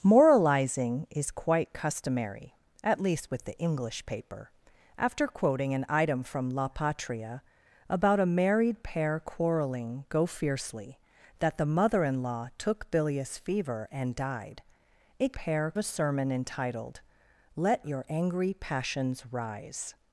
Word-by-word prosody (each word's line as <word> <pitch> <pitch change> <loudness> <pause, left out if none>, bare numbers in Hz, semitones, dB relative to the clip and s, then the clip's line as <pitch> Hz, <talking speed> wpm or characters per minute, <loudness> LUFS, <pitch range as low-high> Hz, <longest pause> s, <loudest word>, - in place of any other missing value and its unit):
Moralizing 145 - +7
is 150 -3 -2
quite 165 -1 +1
customary, 125 -9 -3 0.3
at - - +3
least 185 -5 -1
with 130 -2 -6
the - - -8
English 145 -9 -2
paper. - - -9 0.5
After 250 +5 +1
quoting 135 - 0
an 135 0 -1
item 150 -3 +2
from 130 0 -4
La 135 +1 -1
Patria 125 -4 -4 0.4
about 200 +2 +4
a 190 - +5
married 205 +6 +3
pair 155 -4 -1
quarreling 140 -7 -2
go 160 +1 +3
fiercely 135 - -4 0.4
that 160 -1 0
the 155 - +2
mother 190 +5 +4
in 130 -3 0
law 120 -1 -4
took 215 0 -2
bilious 145 -5 0
fever 155 - -3
and 125 -2 -4
died, 135 -4 -6 0.6
it 265 0 0
pair 155 -1 -1
a - - +2
sermon 145 -8 0
entitled: 125 -2 -4 0.6
"Let 195 +4 +2
your 135 -3 -5
angry 180 +3 0
passions 130 -4 -3
rise." 115 -4 -7
145 Hz, 130 wpm, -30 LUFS, 130-175 Hz, 0.6 s, Moralizing